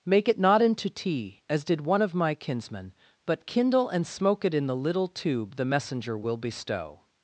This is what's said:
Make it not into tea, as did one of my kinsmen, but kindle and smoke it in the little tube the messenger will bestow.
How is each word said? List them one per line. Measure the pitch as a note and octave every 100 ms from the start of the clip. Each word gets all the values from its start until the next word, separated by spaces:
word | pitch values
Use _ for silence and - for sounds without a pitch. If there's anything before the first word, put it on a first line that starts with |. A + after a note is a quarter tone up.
Make | - G3 G#3
it | A3
not | F#3 G#3+
into | A3+ A3 G3+
tea, | - F#3 C#3+ G2+ - -
as | D3+
did | C#3+ D#3+
one | D3 G3
of | G#3
my | F3 D#3+
kinsmen, | D3+ - B2 - G2+ F#2 _ _ _ -
but | E3 -
kindle | A#3+ B3+ B3+ B3
and | F3+ E3
smoke | - F#3+ G#3
it | F#3+
in | D#3 C#3
the | B2+
little | D3 F3+ F#3
tube | - E3+ B2 G#2 C3
the |
messenger | C3 C#3+ - C3 A#2 A2
will | A2+ A#2
bestow. | A#2+ - - G2+ D#2 D2+ _ _